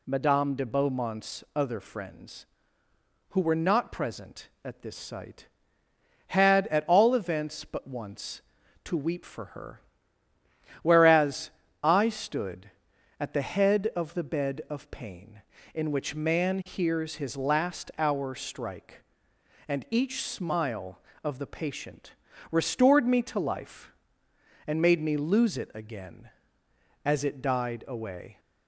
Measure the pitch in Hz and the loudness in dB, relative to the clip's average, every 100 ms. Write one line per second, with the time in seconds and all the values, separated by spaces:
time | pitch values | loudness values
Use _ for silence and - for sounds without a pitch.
0 | - 135 143 143 143 135 127 135 143 127 | -4 0 4 4 2 -2 -2 0 0 0
1 | 117 110 - - - 147 139 110 - 110 | -4 -6 -10 -16 -8 -4 -2 -4 -8 -10
2 | 95 87 - - - _ _ _ _ _ | -10 -14 -18 -20 -20 _ _ _ _ _
3 | _ _ _ 190 165 160 165 220 - - | _ _ _ -2 0 0 2 2 0 -6
4 | 135 107 92 - - _ 127 - 226 - | -6 -6 -16 -18 -20 _ -14 -12 -12 -12
5 | - 107 98 - - _ _ _ _ _ | -12 -12 -12 -18 -20 _ _ _ _ _
6 | _ _ _ 185 196 196 180 156 151 180 | _ _ _ 2 6 4 2 -2 4 6
7 | 233 247 180 156 151 - - 147 - 123 | 6 4 0 -4 -4 -10 -10 -10 -8 -10
8 | 104 101 - - _ _ _ _ - 170 | -10 -12 -14 -14 _ _ _ _ -6 -2
9 | 143 175 - - 95 110 110 113 _ _ | -2 -4 -8 -12 -12 -12 -14 -14 _ _
10 | _ _ _ _ _ _ _ - 160 170 | _ _ _ _ _ _ _ -4 4 8
11 | 165 160 147 135 - _ _ _ 151 185 | 10 8 6 -2 -12 _ _ _ 4 4
12 | 226 214 - 139 98 90 95 _ _ _ | 4 -2 -6 -4 -4 -8 -16 _ _ _
13 | _ _ 143 147 135 202 196 208 208 180 | _ _ -4 -2 -2 2 4 4 0 -4
14 | 160 180 147 151 139 131 - 139 - - | -4 -4 -2 -2 -2 -4 -8 -10 -10 -12
15 | 117 87 95 104 _ - - 160 156 143 | -10 -12 -16 -20 _ -20 -10 -4 -2 -2
16 | - 151 156 165 185 190 - - 170 165 | -2 -2 0 2 2 -2 -6 -2 0 0
17 | 156 - 135 139 135 151 175 - - - | -4 -6 -6 -2 0 2 0 -8 -12 0
18 | 156 139 135 127 - - 110 90 - - | 0 0 -4 -8 -10 -6 -6 -6 -14 -20
19 | _ _ _ _ _ _ - 143 - 226 | _ _ _ _ _ _ -6 -6 0 -2
20 | 262 - - - 170 170 143 110 92 95 | 0 -6 -8 -6 -2 0 0 -4 -8 -14
21 | _ _ 151 131 139 - 156 - - - | _ _ -6 -6 -10 -6 -6 -6 -14 -16
22 | - _ _ - - 165 - - 254 285 | -20 _ _ -20 -2 0 0 4 6 8
23 | 247 247 240 214 147 98 - - - _ | 6 0 0 -4 -2 -4 -8 -18 -20 _
24 | _ _ _ _ _ _ - 156 170 170 | _ _ _ _ _ _ -6 2 4 4
25 | 156 151 151 214 233 135 104 110 110 107 | 2 -2 2 4 4 0 -8 -10 -12 -12
26 | 92 98 110 _ _ _ _ _ _ _ | -12 -16 -20 _ _ _ _ _ _ _
27 | 143 147 143 131 120 127 123 117 - 120 | -2 0 -2 -2 -2 -2 -2 -6 -8 -8
28 | 110 90 98 - _ _ | -6 -8 -12 -20 _ _